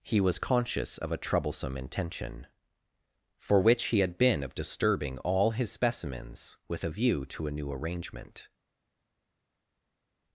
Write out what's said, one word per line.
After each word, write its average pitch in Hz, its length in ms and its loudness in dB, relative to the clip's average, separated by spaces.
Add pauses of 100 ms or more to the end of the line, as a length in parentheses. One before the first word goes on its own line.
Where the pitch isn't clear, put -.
He 110 160 2
was 92 200 2
conscious - 580 0
of - 140 -2
a 82 60 0
troublesome 73 600 0
intention, 65 720 -6 (880)
for 101 240 4
which 113 240 4
he 107 140 2
had 92 180 0
been 113 240 4
of 69 140 -6
disturbing 78 640 0
all 95 320 2
his 110 200 0
specimens 64 880 -2 (120)
with 85 160 -2
a 85 40 0
view 87 400 0
to - 200 -6
a 73 60 -2
new 73 200 -4
arrangement. 82 760 -8 (1900)